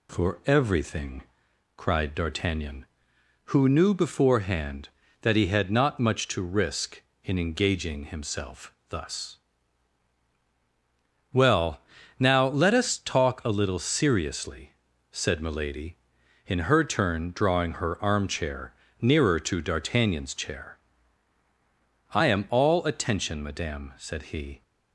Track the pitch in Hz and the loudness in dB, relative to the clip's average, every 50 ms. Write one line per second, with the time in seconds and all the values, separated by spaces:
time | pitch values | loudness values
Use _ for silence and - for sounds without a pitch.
0 | _ _ - - 87 92 - - _ - 139 151 131 107 95 78 73 - - 80 | _ _ -4 -2 -2 -2 -2 -2 _ 2 4 4 4 2 0 0 0 -2 -8 -8
1 | 71 69 65 65 - _ _ _ _ _ _ _ _ _ _ - - - 85 78 | -8 -8 -10 -14 -16 _ _ _ _ _ _ _ _ _ _ -4 -2 0 0 0
2 | 76 73 73 - 85 80 78 - - 90 80 80 76 71 69 69 - _ _ _ | 0 -2 -4 -4 -4 -4 -4 -4 -4 -2 -2 -4 -6 -8 -10 -14 -16 _ _ _
3 | _ _ _ _ _ _ _ _ _ - - 143 135 131 139 151 180 208 202 180 | _ _ _ _ _ _ _ _ _ 0 2 4 4 6 6 6 4 4 4 2
4 | 180 139 - - 139 131 127 113 95 92 95 82 73 71 69 69 69 - _ _ | -2 -2 2 2 4 4 4 2 2 0 -2 -2 -2 -6 -8 -10 -12 -16 _ _
5 | _ _ _ _ - 113 107 110 104 85 101 104 98 92 104 120 135 147 - - | _ _ _ _ 0 2 4 4 4 4 4 2 2 2 2 2 2 2 0 2
6 | 123 113 107 - - - - 104 92 87 92 104 95 73 - - - - - - | 2 2 2 0 -4 -6 -6 -6 -6 -2 0 0 0 0 -2 -6 -8 -8 -10 -20
7 | _ _ _ _ _ - 95 90 85 82 80 - 101 98 98 87 - 82 76 73 | _ _ _ _ _ -4 -2 -2 -2 -2 0 2 2 2 2 0 -4 -8 -8 -8
8 | 71 - 85 80 76 - - - 71 58 58 - - - _ _ _ _ - 76 | -10 -10 -10 -10 -8 -8 -8 -8 -8 -10 -14 -18 -20 -20 _ _ _ _ -10 -10
9 | - - - - - - - _ _ _ _ _ _ _ _ _ _ _ _ _ | -8 -10 -12 -12 -12 -14 -16 _ _ _ _ _ _ _ _ _ _ _ _ _
10 | _ _ _ _ _ _ _ _ _ _ _ _ _ _ _ _ _ _ _ _ | _ _ _ _ _ _ _ _ _ _ _ _ _ _ _ _ _ _ _ _
11 | _ _ _ _ _ _ - 127 131 127 107 87 85 82 78 - _ _ - - | _ _ _ _ _ _ 4 6 6 6 6 4 2 0 -4 -8 _ _ -20 -20
12 | - - _ _ 127 131 135 131 131 135 143 139 160 196 233 254 240 - - - | -20 -20 _ _ 2 4 4 4 4 2 2 2 4 4 4 2 0 0 -6 -6
13 | _ - - 135 131 131 123 - - 123 104 101 101 95 92 87 - - - - | _ 0 2 4 4 4 2 0 -2 -2 0 0 0 0 -2 -4 -4 -4 -2 0
14 | 151 147 123 95 78 69 - - - - 67 - 71 - _ _ _ _ _ _ | 2 2 2 2 0 -2 -6 -8 -10 -10 -14 -16 -20 -20 _ _ _ _ _ _
15 | _ _ - - - 107 90 78 78 80 73 78 76 71 71 73 76 87 - _ | _ _ -10 -4 -2 -2 -2 -2 -4 -6 -4 -4 -6 -6 -6 -10 -12 -12 -14 _
16 | _ _ _ _ _ _ _ _ _ - 98 87 82 82 147 160 156 - - - | _ _ _ _ _ _ _ _ _ -4 -4 -4 0 2 2 0 0 0 -2 -2
17 | 101 90 85 80 82 87 87 - 107 95 90 90 87 82 80 - 90 82 85 - | 0 0 -2 -4 -6 -6 -4 0 0 2 2 2 0 -2 -4 -4 -4 -6 -4 -2
18 | 104 101 104 101 98 92 - - 85 73 71 73 - - _ _ _ _ _ _ | 0 0 0 0 0 -2 -4 -4 -4 -6 -6 -8 -12 -16 _ _ _ _ _ _
19 | 113 117 147 165 135 95 85 80 - - 98 87 78 - 82 80 - - - 120 | 2 4 4 4 4 4 2 2 0 -2 -4 -4 -2 -2 -4 -4 -4 0 0 2
20 | 117 107 87 73 69 69 - - - - 73 - - - - _ _ _ _ _ | 2 2 0 -4 -6 -10 -10 -10 -10 -10 -10 -12 -12 -16 -20 _ _ _ _ _
21 | _ _ _ _ _ _ _ _ _ _ _ _ _ _ _ _ _ _ _ _ | _ _ _ _ _ _ _ _ _ _ _ _ _ _ _ _ _ _ _ _
22 | _ _ - - 170 139 101 98 101 - 120 123 139 151 165 180 - 156 - - | _ _ 0 2 4 4 4 2 0 0 2 4 4 4 2 2 0 -2 -4 -2
23 | - - 107 87 - - 82 76 73 73 73 - 85 78 76 73 71 69 - - | -2 -2 -2 -2 -2 -6 -6 -8 -8 -8 -6 -6 -6 -6 -6 -8 -10 -14 -16 -16
24 | - - 82 76 73 - - 80 71 71 69 - _ _ _ _ _ _ | -12 -10 -10 -10 -10 -10 -10 -10 -10 -10 -14 -18 _ _ _ _ _ _